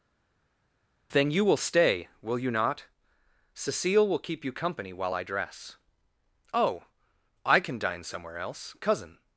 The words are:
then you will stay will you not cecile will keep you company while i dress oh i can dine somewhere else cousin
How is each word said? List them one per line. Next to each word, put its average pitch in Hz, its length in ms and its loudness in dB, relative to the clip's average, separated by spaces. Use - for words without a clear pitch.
then 143 200 4
you 185 140 2
will 175 120 6
stay 117 500 2
will 117 180 -2
you 127 120 -2
not 117 340 0
cecile 196 520 2
will 170 120 0
keep - 260 -8
you 131 80 -4
company 113 400 -6
while 92 220 -2
i 90 100 -2
dress 95 540 -8
oh 131 300 0
i 151 160 6
can 131 180 -6
dine 87 240 -2
somewhere 85 340 -10
else 95 440 -8
cousin 107 380 -2